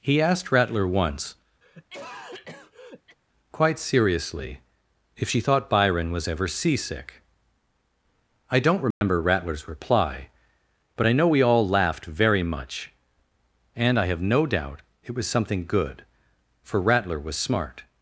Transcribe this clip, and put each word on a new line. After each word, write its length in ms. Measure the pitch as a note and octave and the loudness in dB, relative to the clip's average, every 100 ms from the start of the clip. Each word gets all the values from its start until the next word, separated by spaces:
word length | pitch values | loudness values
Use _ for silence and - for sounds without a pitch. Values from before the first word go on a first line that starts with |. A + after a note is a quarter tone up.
He 160 | - D3 | 2 2
asked 320 | D#3+ F3+ - | 2 0 2
Rattler 360 | B2+ A2+ A2+ F#2+ | 2 2 0 0
once, 480 | F#2+ E2 C#2+ - - _ _ _ - _ E4 E4 - - - - C#4 E4 - B4+ - _ _ _ _ _ | 2 0 -2 -12 -14 _ _ _ -20 _ -16 -16 -16 -16 -16 -16 -20 -20 -20 -20 -20 _ _ _ _ _
quite 280 | - D#3 D#3 | 0 0 0
seriously, 800 | - C3 G#2 E2+ - - C2+ D2+ _ _ _ _ _ - | 0 2 4 2 -4 -10 -10 -14 _ _ _ _ _ -8
if 140 | A#2 | -2
she 100 | B2 | -2
thought 320 | A#2+ C3+ - | 2 0 2
Byron 420 | G#2 G2+ E2+ E2 | 4 4 2 -2
was 160 | E2+ E2+ | -4 -4
ever 200 | D#2 F#2 | -4 -4
seasick. 760 | - F3 C3+ - C#2+ - - _ _ _ _ _ _ _ _ _ _ _ _ _ | -2 -2 -2 -4 -12 -12 -20 _ _ _ _ _ _ _ _ _ _ _ _ _
I 100 | C3 | 2
don't 220 | C#3 F#3+ | 2 2
remember 400 | B2 - G2+ F2 | -2 0 0 2
Rattler's 460 | E2+ F#2 F2 D2+ - | 2 0 0 -8 -10
reply, 640 | E2 - A#2+ D#2 C2+ C2 _ _ _ _ _ _ - | -14 2 2 2 -4 -14 _ _ _ _ _ _ -2
but 100 | A2+ | 2
I 60 | |
know 160 | B2+ E3+ | 4 4
we 140 | D3 | 4
all 260 | B2 A#2+ G2+ | 4 4 4
laughed 380 | G2 F2 D#2+ - | 2 2 -2 -10
very 360 | D#2 A2 G2+ | 0 2 2
much, 520 | E2+ D2 C2 - - _ _ _ _ _ _ _ _ - | 0 -4 -8 -12 -14 _ _ _ _ _ _ _ _ -2
and 240 | A#2+ A#2+ | 2 2
I 60 | F2+ | 0
have 160 | E2+ | 0
no 240 | F#2+ B2+ D#3 | 0 0 0
doubt 360 | G2 C#2 D2 _ _ | -2 -4 -12 _ _
it 100 | - | -10
was 140 | B2 A2 | -8 -2
something 380 | B2 G#2 G2 E2+ | -2 0 -4 0
good 400 | G#2 D2 B1 - _ _ _ _ _ | 0 0 -6 -20 _ _ _ _ _
for 160 | - G#2 | -4 0
Rattler 400 | F#2 A#2+ F#2+ D#2 | 2 2 0 -6
was 160 | D2+ D2 | -6 -8
smart. 480 | - G#2+ D2 - - _ | -2 -2 -4 -12 -20 _